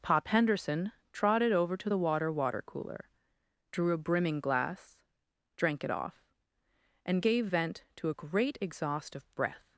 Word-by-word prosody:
Pop 155 -2 +3
Henderson 205 -5 +3 0.2
trotted 225 +3 +4
over 180 -1 +2
to 210 +2 -4
the 205 -1 +2
water 160 -2 +1
water 140 -5 -1
cooler, - - -10 0.6
drew 175 0 +2
a 170 - +2
brimming 165 -1 +1
glass, 135 +6 -2 0.5
drank 150 -5 +1
it - - -2
off, - - -5 0.8
and 180 +1 +1
gave 225 +1 +3
vent 170 -5 -1
to 160 - -2
a - - +1
great 200 - -1
exhaust 155 -6 -4
of 140 - -13
breath. - - -4
175 Hz, 155 wpm, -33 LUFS, 155-200 Hz, 0.8 s, trotted